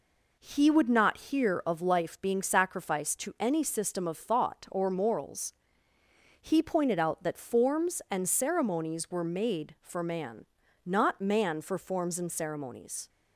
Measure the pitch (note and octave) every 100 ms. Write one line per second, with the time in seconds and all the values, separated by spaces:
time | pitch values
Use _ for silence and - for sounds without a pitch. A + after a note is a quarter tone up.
0 | _ _ _ _ - - D4 D#4 A#3 A#3
1 | G#3 - - C#4 A3+ F3 - E3 F3+ F3+
2 | E3 - F#3+ F#3+ - G3+ F#3+ F#3 - D3+
3 | D3+ - G#3 - A3+ D#4+ C#4+ - G3 -
4 | F3 D#3+ - A#3+ - - - F#3+ F#3+ F#3
5 | G#3+ F#3 C#3 - - _ _ _ _ _
6 | _ _ _ _ - D#4 D#4 E4 C#4 F3
7 | D#3+ - E3+ - - A#3 B3+ D4+ F4 -
8 | - F#3+ F#3 - C4 F4 A#3+ E3+ D#3+ E3
9 | - F3 E3+ F3 A#3+ E3+ D3+ - - F3
10 | E3+ E3+ C3+ A2+ - _ _ _ F3+ G3
11 | C#4+ - G3 G#3+ G3 D#3 - F#3 - F#3
12 | F3 E3+ F3 - D#3 D3+ C3+ G#2+ - -
13 | - _ _